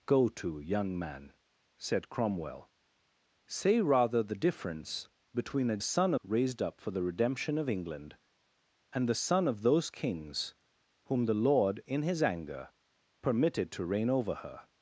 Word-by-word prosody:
"Go 130 -4 +6
to, 85 -8 -6
young 95 +4 -2
man," 70 -5 -8 0.4
said - - -2
Cromwell; 100 -9 -3 0.8
"say 210 +5 +3
rather 125 - +4
the 105 0 -5
difference 90 - -2 0.2
between 125 +1 -1
a 110 - 0
son 180 - +3
raised 120 +5 0
up - - -4
for - - -5
the 95 -2 -2
redemption 120 - 0
of 155 -3 -2
England, 80 -8 -5 0.8
and 125 -1 0
the 120 - +3
son 180 +9 +3
of 105 -3 -2
those 150 +6 +4
Kings 75 -3 -4 0.5
whom 125 -3 +1
the 110 - +2
Lord 110 -3 +3
in 140 +3 -1
his 165 0 0
anger 80 - -1 0.5
permitted - - +2
to - - -5
reign 105 +7 0
over 130 -5 +1
her. - - -13
115 Hz, 150 wpm, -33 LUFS, 90-135 Hz, 0.8 s, Go